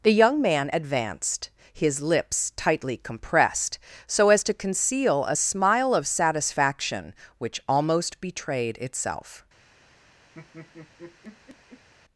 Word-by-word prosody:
The 215 - +6
young 225 +7 +5
man 145 - +1
advanced, 135 - -3 0.2
his 145 -2 -1
lips 160 +3 0
tightly 150 -7 -1
compressed 115 0 0 0.3
so 205 -1 +4
as 210 -1 +7
to 215 - -1
conceal 195 - 0
a - - -2
smile 205 +10 +2
of 145 - +1
satisfaction 150 -5 0 0.2
which - - -7
almost 160 +5 0
betrayed 135 -10 -6
itself. 125 +1 -7
160 Hz, 100 wpm, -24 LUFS, 140-195 Hz, 0.3 s, as